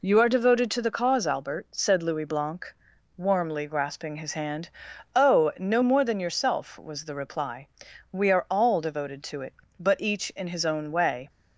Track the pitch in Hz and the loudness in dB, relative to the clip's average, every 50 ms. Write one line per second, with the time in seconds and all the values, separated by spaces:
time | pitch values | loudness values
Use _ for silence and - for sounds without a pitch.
0 | - 190 202 214 233 240 240 247 226 247 247 233 247 214 - 247 214 226 - - | 2 4 6 6 6 6 4 4 6 4 4 4 2 0 -2 -2 -2 -2 -2 0
1 | 240 254 269 254 185 156 135 135 143 139 147 180 - _ - - - - 196 175 | 2 2 2 2 2 0 -2 -2 -4 -6 -8 -8 -8 _ -8 -4 2 2 2 2
2 | 165 165 160 156 156 151 151 151 147 151 165 180 - - - _ _ _ _ _ | 2 -2 -2 -2 -2 -2 -2 -2 -2 -2 -6 -8 -12 -16 -16 _ _ _ _ _
3 | _ _ _ - 175 196 196 180 170 160 156 147 147 147 156 147 143 143 - - | _ _ _ -4 0 0 2 2 0 -2 -4 -4 -6 -4 -2 -2 -2 -2 -4 -8
4 | - 156 151 151 156 147 - 156 151 151 147 156 170 - _ - - - - - | -8 -8 -8 -8 -8 -8 -6 -6 -4 -4 -6 -6 -8 -10 _ -20 -20 -18 -18 -20
5 | - _ _ 247 277 285 226 170 156 151 - - 185 196 220 240 254 247 262 277 | -20 _ _ 4 6 6 6 6 4 2 0 -2 -2 0 2 2 4 4 4 2
6 | 277 233 220 196 180 170 - - - 262 185 147 151 - - - 165 156 151 143 | 2 0 -2 -2 -4 -4 -4 -2 -2 0 -2 -2 -6 -10 -20 -16 -14 -12 -12 -10
7 | 151 156 143 143 139 - - 160 143 131 117 131 139 _ _ _ - - - - | -10 -10 -8 -8 -8 -6 -6 -6 -6 -6 -8 -12 -16 _ _ _ -20 -20 -20 -20
8 | _ _ - 185 202 196 190 180 - _ 185 196 226 247 214 170 151 160 147 147 | _ _ -4 0 2 4 4 4 2 _ 2 2 4 4 2 2 0 -2 -4 -4
9 | 143 139 139 139 - - - 143 131 - _ _ _ _ _ _ 170 190 196 - | -6 -6 -8 -12 -12 -10 -8 -8 -8 -10 _ _ _ _ _ _ 0 0 0 2
10 | 220 214 208 196 - - - - 180 175 175 170 165 160 156 156 151 151 151 170 | 0 -4 -2 -4 -6 -10 -8 -8 -6 -6 -4 -2 -2 -2 -2 -2 -4 -4 0 0
11 | 175 151 131 123 135 139 _ _ _ _ _ | 0 0 0 -4 -10 -16 _ _ _ _ _